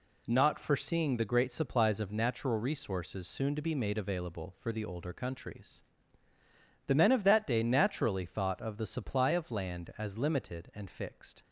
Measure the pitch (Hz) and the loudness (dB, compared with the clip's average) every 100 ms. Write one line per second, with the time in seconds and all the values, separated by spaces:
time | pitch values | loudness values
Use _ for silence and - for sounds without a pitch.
0 | _ _ - 123 147 - - 143 - 170 | _ _ 2 4 4 2 0 0 2 0
1 | 151 120 107 120 131 - 147 123 110 104 | 2 0 2 2 2 -2 0 4 4 2
2 | 101 107 117 - 135 110 120 151 - 92 | -2 0 0 0 0 0 0 -4 -2 -4
3 | 85 95 - - 139 147 160 151 104 104 | -2 -6 -6 -2 -2 0 -2 0 0 0
4 | 98 92 87 85 85 - - 110 101 90 | 0 -2 -2 -4 -8 -6 -4 -2 -4 -4
5 | 90 - 127 131 - - - - _ _ | -6 -4 -4 -4 -8 -10 -14 -18 _ _
6 | _ _ _ _ _ _ _ _ - 139 | _ _ _ _ _ _ _ _ 0 4
7 | 196 254 190 220 214 117 117 131 196 - | 6 6 6 4 4 2 4 4 2 2
8 | 123 95 87 - 95 92 117 104 110 - | 0 0 -2 -2 -2 -2 -6 -4 -4 -4
9 | - 131 131 175 - 110 92 87 85 - | -2 0 2 0 -2 -4 -2 -4 -8 -6
10 | 107 101 143 151 - 85 - 104 98 - | -6 -2 0 0 -2 -10 -8 -10 -10 -8
11 | 98 - - - _ | -8 -8 -16 -16 _